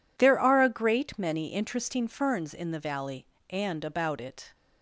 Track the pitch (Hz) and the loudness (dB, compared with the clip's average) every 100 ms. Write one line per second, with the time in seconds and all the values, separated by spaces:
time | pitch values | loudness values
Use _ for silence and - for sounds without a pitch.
0 | _ - 262 254 247 269 262 - 226 233 | _ 4 6 6 6 6 4 2 2 2
1 | 285 - 175 156 156 196 220 247 - 254 | -2 -4 -2 -2 -4 -4 -4 -6 -4 -4
2 | 226 - 277 226 151 - 170 160 151 143 | -4 -2 -2 0 -4 -6 -6 -4 -4 -4
3 | 139 131 _ _ _ 185 202 160 151 170 | -6 -8 _ _ _ -6 -4 -4 -6 -2
4 | 160 139 127 - - _ _ _ | -2 -4 -8 -12 -20 _ _ _